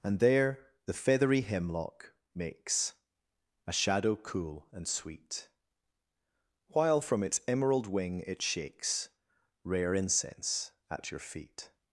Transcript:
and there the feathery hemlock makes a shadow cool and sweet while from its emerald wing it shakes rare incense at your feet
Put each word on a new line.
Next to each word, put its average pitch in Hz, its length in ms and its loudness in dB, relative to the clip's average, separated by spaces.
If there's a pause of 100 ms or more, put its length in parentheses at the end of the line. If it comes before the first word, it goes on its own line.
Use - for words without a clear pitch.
and 101 160 0
there 135 480 4 (180)
the 98 80 -6
feathery 135 480 4
hemlock 87 720 -4 (200)
makes - 600 -4 (720)
a 87 40 -6
shadow 101 440 2
cool 80 560 -6
and 85 160 -10
sweet - 640 -10 (1160)
while 156 320 4
from 120 240 0
its 95 260 0
emerald 131 380 2
wing 90 400 -2
it 92 140 -6
shakes - 680 -4 (540)
rare 90 300 2
incense - 800 -2 (180)
at - 200 -6
your 73 100 -8
feet - 500 -14 (220)